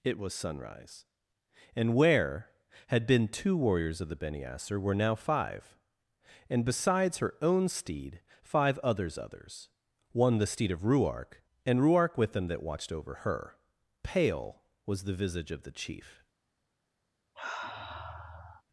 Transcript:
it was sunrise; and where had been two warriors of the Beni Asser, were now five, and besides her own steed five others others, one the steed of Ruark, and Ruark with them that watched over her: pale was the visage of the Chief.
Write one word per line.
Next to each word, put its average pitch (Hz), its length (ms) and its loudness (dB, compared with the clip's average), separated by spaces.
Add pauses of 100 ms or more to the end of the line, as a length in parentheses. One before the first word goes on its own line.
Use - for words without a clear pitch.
it 123 140 -2
was 98 160 -6
sunrise; 67 720 -8 (680)
and 117 200 2
where 120 560 4 (360)
had 117 180 2
been 117 220 6
two - 280 0
warriors 87 460 2
of 82 80 -6
the 82 60 -6
Beni 76 280 -6
Asser, 65 360 -6
were 98 160 0
now 107 180 2
five, 95 640 -4 (720)
and 120 160 2
besides 185 540 2
her - 240 -2
own 185 260 4
steed 71 520 -8 (200)
five 143 380 2
others 98 400 0
others, - 500 -14 (420)
one 120 260 4
the 104 80 4
steed 101 260 0
of 87 140 -2
Ruark, 87 560 2 (240)
and 123 160 4
Ruark 170 340 4
with 110 160 2
them 92 160 -2
that 85 140 -4
watched 78 300 -6
over 76 240 -8
her: - 420 -6 (440)
pale 80 600 -2 (240)
was 95 180 -4
the 98 100 -4
visage 87 380 -2
of 71 120 -10
the 67 80 -14
Chief. - 500 -14 (2500)